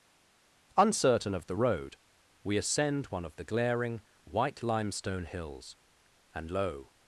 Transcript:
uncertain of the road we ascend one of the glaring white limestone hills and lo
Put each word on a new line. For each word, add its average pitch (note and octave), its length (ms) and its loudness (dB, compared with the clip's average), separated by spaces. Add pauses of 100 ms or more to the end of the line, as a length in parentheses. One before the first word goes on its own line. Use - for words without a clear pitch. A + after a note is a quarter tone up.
(760)
uncertain C3+ 580 6
of E2+ 120 -4
the F#2 100 -4
road F#2 420 0 (480)
we G2+ 120 0
ascend C#3+ 500 0
one F2+ 180 -4
of D#2+ 120 -8
the F2 80 -10
glaring A#2+ 580 0 (240)
white A2+ 380 -2
limestone G#2 640 -2
hills D#2+ 520 -10 (580)
and D#2+ 160 -8
lo E2+ 400 -2 (180)